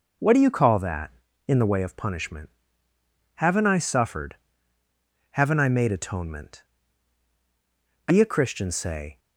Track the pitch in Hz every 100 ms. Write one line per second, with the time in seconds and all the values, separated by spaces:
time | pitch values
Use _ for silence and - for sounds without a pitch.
0 | _ _ 180 254 269 - 127 107 92 76
1 | 78 _ _ _ - 131 107 98 92 -
2 | 107 85 - 78 76 _ _ _ _ _
3 | _ _ _ - 160 190 214 185 - 131
4 | 117 78 73 - _ _ _ _ _ _
5 | _ _ _ - 143 156 135 123 120 95
6 | - 95 85 76 73 - _ _ _ _
7 | _ _ _ _ _ _ _ _ _ _
8 | - 180 214 - 127 - 95 - 90 78
9 | 76 - _